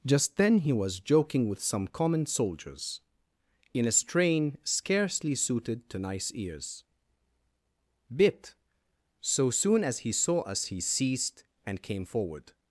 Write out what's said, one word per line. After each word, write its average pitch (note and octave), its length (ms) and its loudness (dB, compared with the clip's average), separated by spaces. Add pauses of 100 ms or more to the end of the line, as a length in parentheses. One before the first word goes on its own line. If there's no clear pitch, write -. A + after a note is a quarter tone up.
Just C#3 320 2
then G#3 220 6
he D3 140 0
was F#2+ 260 0
joking C#3 480 2
with G2+ 140 -4
some G2 260 -2
common E3 400 0
soldiers E2 760 -4 (720)
in B2 120 2
a A#2 60 2
strain D#3+ 720 2
scarcely F#3+ 720 -2
suited A#2+ 540 -2
to G2 100 -8
nice F#2+ 320 -4
ears, E2+ 540 -10 (1300)
bit - 400 2 (680)
so C3 300 2
soon G#3 320 2
as C3 160 -2
he A2+ 140 -4
saw E3+ 300 2
us G2 240 -4
he F#2+ 120 -6
ceased - 640 -2 (240)
and G2 160 -6
came G2 220 -6
forward. E2+ 500 -6 (180)